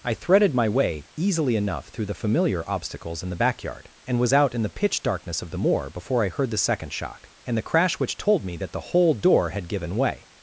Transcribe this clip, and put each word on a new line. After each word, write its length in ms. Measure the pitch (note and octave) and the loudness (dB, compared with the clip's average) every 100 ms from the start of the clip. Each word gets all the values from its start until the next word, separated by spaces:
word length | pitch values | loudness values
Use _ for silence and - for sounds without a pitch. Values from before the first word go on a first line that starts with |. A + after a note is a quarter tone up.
I 120 | B2 | -4
threaded 400 | A#2 - G3 G3+ | -4 4 4 6
my 120 | B2+ A2+ | 4 2
way 420 | A2+ G2 D#2 D2 | 2 0 -2 -8
easily 400 | - F#3+ E3 C#3 | -2 -2 0 2
enough 340 | A2 G2+ D#2 - | 2 0 -2 -6
through 180 | - G2+ | -6 -4
the 80 | |
familiar 520 | G2 G#2+ C3+ F#3 F2 E2 | -2 0 2 2 0 -2
obstacles 540 | F#2+ - - E2+ E2 | -4 -4 -10 -8 -6
in 80 | F#2 | -6
the 60 | |
backyard, 540 | F2 B2 - D#2 G#1+ - - - | 0 0 0 -8 -10 -16 -18 -4
and 120 | A#2+ | 0
was 140 | A#2+ | 4
out 220 | C#3 C#3+ | 4 4
in 80 | A#2+ | 0
the 60 | G#2+ | -4
pitch 340 | - G3+ - | 0 -2 0
darkness 400 | B2+ F#2 - E2 | -2 -4 -4 -8
of 80 | F2 | -6
the 80 | E2 | -2
moor 320 | C#3 A#2 C#2 | 0 0 -2
before 340 | F2 - B2 | -10 -2 0
I 60 | G2+ | 0
heard 220 | - C3 | 0 -2
the 60 | A2 | 0
second 360 | - A2 D2+ | -2 -2 -4
shock, 380 | - C2 - - - | -6 -8 -10 -20 -12
and 120 | - A#2 | -4 -2
the 40 | |
crash 380 | - D#3+ F3+ - | 0 2 2 0
which 180 | B2+ - | -4 -2
told 280 | - G3+ | 0 0
me 100 | F#2+ E2+ | 0 -6
that 140 | F#2 | -6
the 80 | - | -6
whole 340 | - F3 E3+ | 0 2 4
door 360 | A#2 F3 C#3 E2+ | 4 4 4 2
had 180 | G2 F2 | -2 -4
given 300 | G2 E2+ G#2 | -4 -2 0
way. 320 | B2+ C2 - - | -2 -2 -16 -20